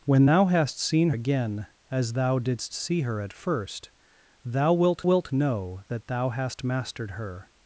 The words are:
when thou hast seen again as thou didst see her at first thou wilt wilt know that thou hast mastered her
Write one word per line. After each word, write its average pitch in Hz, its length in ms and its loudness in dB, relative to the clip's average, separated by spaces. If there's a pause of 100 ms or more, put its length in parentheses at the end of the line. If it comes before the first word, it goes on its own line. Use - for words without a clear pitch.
when 135 200 6
thou 160 220 6
hast 175 360 2
seen 160 300 2
again 117 560 -2 (240)
as 123 240 -2
thou 131 240 0
didst 123 340 -4
see 175 300 -2
her 117 180 -2
at 101 140 -8
first - 560 -6 (560)
thou 139 280 2
wilt 175 340 2
wilt 180 320 2
know 104 560 0
that 117 180 -6
thou 127 220 -2
hast 127 340 -6
mastered 123 480 -4
her 92 380 -10 (160)